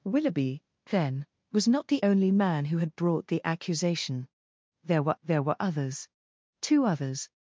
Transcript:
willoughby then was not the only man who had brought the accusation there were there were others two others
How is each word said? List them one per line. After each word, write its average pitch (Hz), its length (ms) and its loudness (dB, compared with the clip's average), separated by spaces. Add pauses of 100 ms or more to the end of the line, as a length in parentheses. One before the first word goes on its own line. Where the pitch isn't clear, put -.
willoughby 175 600 -2 (240)
then 143 400 -2 (240)
was 208 160 2
not 262 220 0
the 277 120 2
only 196 300 4
man 180 360 2
who 165 120 0
had 165 160 -2
brought 170 320 0
the 165 160 -2
accusation 165 840 -2 (560)
there 160 180 0
were 151 220 0
there 151 180 0
were 147 160 -2
others 147 480 -4 (540)
two 285 240 4
others 139 440 -2 (180)